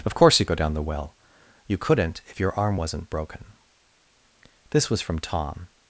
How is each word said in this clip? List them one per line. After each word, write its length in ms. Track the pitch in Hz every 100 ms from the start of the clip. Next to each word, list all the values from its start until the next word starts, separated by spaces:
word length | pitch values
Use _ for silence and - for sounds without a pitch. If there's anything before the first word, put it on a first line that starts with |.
Of 80 | 113
course 240 | - 170 -
you 60 | 101
go 80 |
down 200 | 85 78
the 80 | 76
well; 340 | 76 73 73 _ _ _ - - -
you 100 | 95
couldn't 460 | - 147 85 - -
if 100 | -
your 160 | 95
arm 220 | - 104
wasn't 360 | 92 82 78 80
broken." 340 | 80 78 - - - _ _ _ _ _ _ _ _ - _ _
This 200 | 151 -
was 100 | 110
from 180 | - 80
Tom. 500 | - 85 71 - 90 _